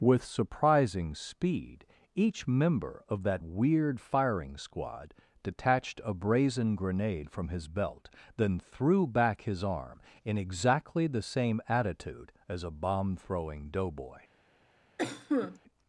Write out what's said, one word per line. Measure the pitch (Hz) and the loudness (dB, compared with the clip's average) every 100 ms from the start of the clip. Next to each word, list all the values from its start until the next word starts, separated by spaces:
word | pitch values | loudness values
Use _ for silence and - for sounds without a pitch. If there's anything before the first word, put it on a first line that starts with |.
With | 117 127 | 6 6
surprising | - - 107 - 151 151 123 95 82 | 2 -2 -2 2 6 6 4 0 -4
speed | 76 - - 180 139 62 - - _ _ | -6 -12 -2 0 0 -6 -16 -20 _ _
each | - 214 - - | 0 0 0 0
member | 127 160 135 71 - - | 4 4 2 -2 -10 -4
of | 104 | -2
that | 98 92 | 0 0
weird | 82 87 131 160 151 123 | -4 0 2 4 2 -2
firing | - 135 135 98 69 69 | -2 0 2 0 -4 -12
squad | - - 64 58 73 - _ _ | -12 -8 -8 -10 -16 -20 _ _
detached | 98 - 131 127 - - | -10 -2 2 2 0 -8
a | 113 | -6
brazen | 92 101 120 139 123 113 101 | -2 2 4 2 2 0 0
grenade | 95 92 107 85 76 | 0 0 -2 -4 -6
from | - 82 | -6 -6
his | 87 78 | -6 -6
belt, | 85 87 71 - - - - | -4 -4 -6 -20 -20 -14 0
then | 104 90 | 2 2
threw | - - 135 196 | -4 -2 2 4
back | 156 113 117 101 | 2 2 2 0
his | - 92 | -4 -2
arm | 98 82 64 62 - - | -2 -4 -8 -16 -20 -12
in | 113 107 | -4 -2
exactly | 92 90 123 143 - 170 165 | -2 0 2 2 0 -2 0
the | 120 | -2
same | - 135 120 110 - | -2 0 2 0 0
attitude | 120 107 87 - 60 - _ - | 0 0 -4 -10 -12 -16 _ -10
as | 90 | -6
a | 87 | -6
bomb | 76 90 98 98 90 | -4 -2 0 0 -4
throwing | - 90 80 73 73 | -4 -4 -4 -8 -6
doughboy. | 95 95 71 64 65 - _ _ _ _ _ _ - 311 - - 277 190 185 - _ | -4 -4 -6 -14 -16 -20 _ _ _ _ _ _ -8 -8 -8 -2 0 0 -10 -20 _